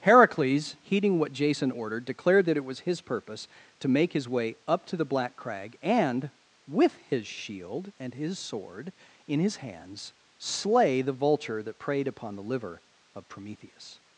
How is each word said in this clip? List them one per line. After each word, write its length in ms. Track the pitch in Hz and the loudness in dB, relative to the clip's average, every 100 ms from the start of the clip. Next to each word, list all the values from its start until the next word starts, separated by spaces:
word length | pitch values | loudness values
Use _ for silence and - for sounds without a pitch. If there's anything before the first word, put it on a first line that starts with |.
Heracles, 760 | 190 247 220 - 131 139 156 - | 10 10 10 6 2 2 -2 -14
heeding 380 | - 196 202 175 | 0 2 4 2
what 120 | 147 | 0
Jason 400 | 131 147 143 139 | 0 0 2 -2
ordered, 360 | 120 110 110 | -2 -6 -6
declared 400 | 127 127 180 196 | -6 0 4 6
that 100 | 170 | 4
it 80 | 151 | 0
was 180 | 131 131 | -2 -6
his 200 | 180 175 | -4 -4
purpose 480 | - 117 - 110 - - - _ | -2 -4 -4 -14 -14 -20 -20 _
to 80 | 135 | 2
make 240 | 131 175 | 4 4
his 160 | 156 123 | 0 -2
way 260 | 123 113 113 | -2 -2 -6
up 200 | - 160 - | -2 -2 -2
to 100 | 175 | -4
the 80 | |
black 300 | 147 135 123 | -2 -2 -2
crag, 420 | - 123 101 104 - | -8 -10 -10 -12 -6
and, 500 | 160 240 151 123 139 _ _ _ - | 0 2 2 0 -6 _ _ _ -6
with 300 | 170 349 - | 2 2 2
his 300 | - 131 104 | -4 -4 -4
shield 640 | - - 98 87 127 190 _ | -12 -10 -12 -8 -10 -10 _
and 140 | 131 | -12
his 260 | 123 156 190 | -8 -8 -8
sword 540 | - 117 - 92 160 _ - _ - | -8 -8 -10 -14 -14 _ -20 _ -4
in 140 | 147 | 0
his 160 | 196 - | 0 -2
hands, 560 | 127 85 92 101 - _ _ _ | -12 -14 -16 -16 -16 _ _ _
slay 640 | - - 202 240 190 131 | -8 -6 2 4 4 2
the 100 | 131 | 0
vulture 500 | 131 143 151 - 110 | 0 2 2 0 -8
that 180 | 107 - | -8 -8
preyed 280 | - 139 135 | -4 -2 -2
upon 300 | - 113 101 | -6 -10 -10
the 60 | |
liver 380 | 104 131 104 85 _ _ _ | -6 -6 -6 -14 _ _ _
of 140 | 101 - | -20 -16
Prometheus. 720 | - 101 104 - _ - - _ | -16 -14 -14 -18 _ -20 -20 _